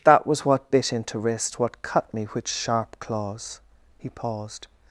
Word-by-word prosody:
That 150 -1 +10
was 150 -1 +1
what 135 -1 +3
bit 135 -1 +4
into 115 -2 -4
wrist, 115 0 -1
what 120 -1 -1
cut - - 0
me 110 -1 -4
which 115 +2 -7
sharp 115 -2 -1
claws." 110 0 -6 0.4
He - - -10
paused. 110 -2 -8
115 Hz, 170 wpm, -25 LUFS, 110-130 Hz, 0.4 s, That